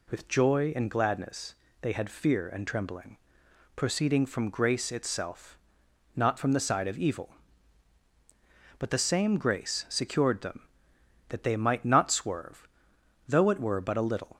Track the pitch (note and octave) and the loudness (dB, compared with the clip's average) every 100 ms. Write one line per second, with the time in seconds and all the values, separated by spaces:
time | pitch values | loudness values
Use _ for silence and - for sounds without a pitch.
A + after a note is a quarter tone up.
0 | - A2+ - - C3 C#3 D3 B2+ A2+ A2+ | -8 -10 -2 2 4 4 0 -2 -2 2
1 | G#2+ G2 F2+ - - - _ _ A#2+ A2 | 0 0 -6 -12 -14 -16 _ _ -4 -2
2 | G#2 - D#3 A#2 F2 F#2+ G2+ A#2 F#2 F2+ | -6 -2 0 2 -2 -8 -4 -4 -4 -8
3 | - - _ _ _ _ _ - C3 - | -14 -20 _ _ _ _ _ -4 -2 0
4 | D3+ C#3 C3+ - A2 - A#2+ B2 - A#2+ | 2 2 2 -2 -4 0 2 2 -2 -6
5 | - - F2 - - - _ _ _ _ | -6 -6 -6 -10 -20 -20 _ _ _ _
6 | _ - A#2 - C#3 C3+ - G2 F#2+ A#2+ | _ 0 0 2 0 0 2 0 -2 0
7 | E3+ A2 F#2 - _ _ _ _ _ _ | -2 -2 -10 -16 _ _ _ _ _ _
8 | _ _ _ _ _ _ - - C3 C3 | _ _ _ _ _ _ -20 -8 -2 0
9 | - F3 G#3 F#3+ B2+ F#2+ - - - - | 2 2 2 2 2 0 -2 -8 -4 -4
10 | B2+ - C#3 G#2 G2 - - _ _ _ | -2 2 2 2 -4 -12 -20 _ _ _
11 | _ _ _ A2+ B2 A2 A2+ A#2+ A#2+ C3+ | _ _ _ -4 -2 2 2 0 4 4
12 | - - A2 E2+ - - - _ _ _ | 4 -2 -2 -6 -8 -18 -20 _ _ _
13 | _ _ - D3 G3 G3 A2+ G2 F#2+ G#2+ | _ _ 0 4 4 2 0 -2 0 0
14 | A2+ A2 - | 0 -2 -6